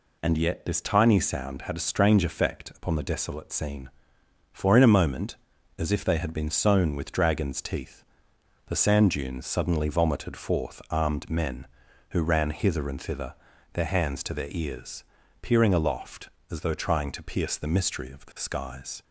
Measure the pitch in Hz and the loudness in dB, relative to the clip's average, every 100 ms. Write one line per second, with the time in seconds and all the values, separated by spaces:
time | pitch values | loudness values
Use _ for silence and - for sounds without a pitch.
0 | _ _ 82 80 82 - - 85 - 101 | _ _ 0 2 0 -2 -4 -4 2 4
1 | 117 101 - 69 67 67 - 82 - - | 6 4 2 -4 -6 -8 -6 -6 -4 2
2 | 101 107 82 - 78 - - - - 78 | 4 4 2 0 -2 -2 -18 -10 -4 -2
3 | 71 78 - 76 - - 76 71 67 _ | -2 -4 -4 -8 -8 -8 -6 -8 -12 _
4 | _ _ _ _ _ - 95 110 127 104 | _ _ _ _ _ -2 6 8 8 8
5 | 82 65 98 - _ _ _ - 82 101 | 4 0 -6 -10 _ _ _ -6 -2 0
6 | - 80 82 80 78 - 107 101 85 71 | 2 0 0 -2 -2 0 4 4 2 0
7 | - - 85 76 71 65 - 78 65 - | -4 0 2 2 -4 -6 -6 -8 -8 -20
8 | _ _ _ _ _ _ _ 85 - 104 | _ _ _ _ _ _ _ -2 4 6
9 | 104 80 65 65 - - 80 82 76 78 | 4 2 -4 -8 -6 -2 0 0 0 2
10 | 82 71 - - - 82 64 - - 80 | 0 0 -6 -10 -4 -4 -4 -12 -4 -2
11 | 78 73 - 82 76 64 64 _ _ _ | 0 -2 -4 -2 -2 -6 -14 _ _ _
12 | _ 87 80 80 76 - 101 80 69 69 | _ -2 2 2 2 0 0 0 -4 -6
13 | - 69 65 - _ _ _ - 82 92 | -6 -6 -8 -12 _ _ _ -6 -2 0
14 | 76 69 - 76 71 82 76 64 65 - | 0 -4 -6 -6 -6 -4 -4 -6 -12 -16
15 | _ _ _ _ - 117 113 87 78 62 | _ _ _ _ 0 4 6 4 2 -2
16 | - - - _ _ 80 82 78 - 80 | -10 -18 -20 _ _ -6 -4 -4 0 0
17 | 73 67 - 92 80 - 78 87 - - | -2 -8 -6 -4 -4 -4 0 0 0 -6
18 | 64 67 - - - 71 67 65 - - | -12 -14 -18 -12 -8 -8 -8 -12 -14 -16
19 | _ | _